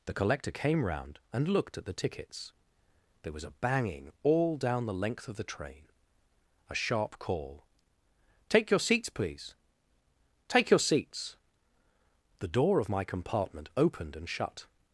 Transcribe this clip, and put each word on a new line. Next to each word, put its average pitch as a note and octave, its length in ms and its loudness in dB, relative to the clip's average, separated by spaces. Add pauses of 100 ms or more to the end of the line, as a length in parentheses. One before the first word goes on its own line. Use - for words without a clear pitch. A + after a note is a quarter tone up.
The - 80 -6
collector G#2+ 380 2
came D3+ 320 0
round D2 360 -4 (120)
and C#3 160 0
looked - 300 -2
at - 80 -12
the F#2+ 80 -8
tickets; - 600 -8 (680)
there D#2 120 -10
was D2+ 100 -10
a D#2+ 80 -12
banging G2+ 600 -2 (120)
all D#3+ 340 4
down B2 300 0
the G2+ 80 -2
length G#2 320 -4
of A2 80 -10
the G#2+ 80 -8
train, D2 480 -12 (800)
a - 40 -8
sharp - 440 -2
call, D2 480 -6 (840)
"Take A3 220 4
your G3 80 6
seats, - 300 2
please; D#2 440 -6 (960)
take - 240 4
your F#3 100 8
seats!" - 560 0 (1040)
The G2 80 -6
door C#3+ 320 4
of G2+ 100 -2
my G2 160 0
compartment F#2 720 -2
opened G#2 400 0
and D#2+ 100 -8
shut. - 400 -6 (280)